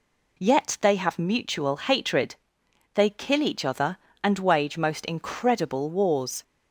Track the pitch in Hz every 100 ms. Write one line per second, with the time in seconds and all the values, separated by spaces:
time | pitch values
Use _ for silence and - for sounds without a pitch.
0 | _ _ _ _ 185 294 - - 202 202
1 | 175 - 170 233 - - 139 143 - 269
2 | - 151 120 - _ _ _ _ _ -
3 | 208 - - 294 233 - 139 131 143 185
4 | _ _ 202 196 190 160 147 165 156 156
5 | - 160 - - 247 233 156 131 151 175
6 | 196 143 127 - _ _ _